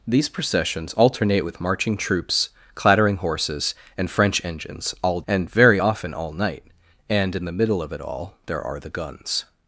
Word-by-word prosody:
These 135 +6 +3
processions 80 -1 -2
alternate 105 -5 +4
with 85 - -9
marching 95 +5 0
troops, 95 -4 +1 0.2
clattering 100 0 +5
horses, 80 -4 -2 0.2
and 90 -2 -2
French 100 +2 +3
engines 85 -3 -6
all 90 -1 0
and 95 -4 0
very 120 -3 +7
often 110 0 -1
all 80 -1 -7
night, - - -4 0.4
and 100 -3 +1
in 90 -2 -4
the 85 - -6
middle 105 -1 +1
of 75 - -8
it - - -8
all - - -9
there - - -4
are - - -7
the - - -13
guns. - - -4
95 Hz, 175 wpm, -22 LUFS, 85-105 Hz, 0.4 s, very